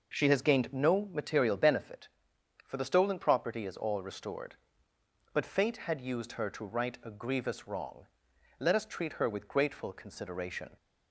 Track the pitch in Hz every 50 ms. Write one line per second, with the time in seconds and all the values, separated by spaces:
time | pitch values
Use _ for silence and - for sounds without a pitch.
0 | _ _ - - 151 139 143 127 - 151 139 131 120 - - 131 139 156 185 202
1 | 208 202 180 151 - - 156 147 127 113 101 90 - 151 139 95 - - - -
2 | - - _ _ _ _ _ _ _ _ _ - _ _ - 127 131 - - 180
3 | 196 202 196 180 - 156 135 123 - 120 110 117 104 95 90 - - 107 104 98
4 | 92 95 - - - 107 90 - - - - _ _ _ _ _ _ _ _ _
5 | _ _ _ _ _ _ _ 151 - - - - 202 233 226 - - - 160 139
6 | 123 131 127 117 110 - - - 110 101 - - 107 95 104 117 120 127 120 -
7 | - 117 104 104 117 120 135 131 117 123 110 - - 98 101 92 78 65 - 62
8 | 85 _ _ _ _ _ _ _ _ _ _ _ 131 165 190 214 - - - -
9 | 175 156 - - 143 117 104 101 - _ - 139 147 143 - - - 101 92 -
10 | - 104 - - 107 87 90 90 90 92 - - - - - _ _ _ _ _
11 | _ _